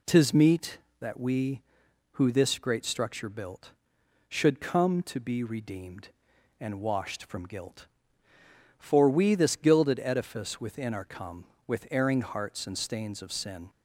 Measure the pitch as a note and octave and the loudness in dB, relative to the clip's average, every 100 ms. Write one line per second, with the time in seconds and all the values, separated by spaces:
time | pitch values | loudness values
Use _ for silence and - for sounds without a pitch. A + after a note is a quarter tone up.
0 | - F3 C#3 D3+ D#3 E3 - - _ _ | 6 6 8 6 6 6 -2 -16 _ _
1 | A#2+ - B2 C3 C3 C3+ _ _ _ _ | -10 -6 -4 -4 -4 -10 _ _ _ _
2 | _ - B2+ B2 C3+ - B2+ A2+ - - | _ 0 2 4 2 0 -4 -4 -4 -4
3 | A2+ - A2 G#2 F#2 - - _ _ _ | -4 -6 -10 -10 -12 -14 -20 _ _ _
4 | _ _ _ - D#3 C3 - F3 F3+ F3+ | _ _ _ 2 2 2 -2 2 2 0
5 | - C3 A#2+ A#2+ A#2 A2+ G#2+ F#2+ F#2 F2+ | -2 -8 -4 -4 -4 -8 -8 -12 -12 -16
6 | - _ _ _ _ _ A2 G2+ G#2+ G2 | -20 _ _ _ _ _ -8 -4 -2 -2
7 | F#2 - - F#2 F2+ G#2 F2 - - _ | -4 -14 -12 -12 -10 -12 -14 -18 -20 _
8 | _ _ _ _ - - _ _ - D3 | _ _ _ _ -20 -20 _ _ 2 6
9 | C#3+ C#3+ G3+ G3+ D#3 - D3+ D#3 C#3+ B2+ | 6 6 4 4 2 4 4 6 4 0
10 | B2 B2+ - A2+ G#2 - A2+ - B2 G#2+ | -2 -4 -4 -10 -10 -8 -10 -8 -6 -6
11 | F#2+ - F#2 F2 F2+ _ - A2+ - C3 | -10 -12 -12 -14 -18 _ -6 -6 -2 0
12 | C3+ C3 A#2 G#2+ G#2 - - F#2 - A2+ | 2 0 -2 -8 -8 -8 -10 -8 -6 -6
13 | G#2+ G2+ F#2 - G#2 F#2 F2 _ | -8 -10 -10 -10 -8 -12 -16 _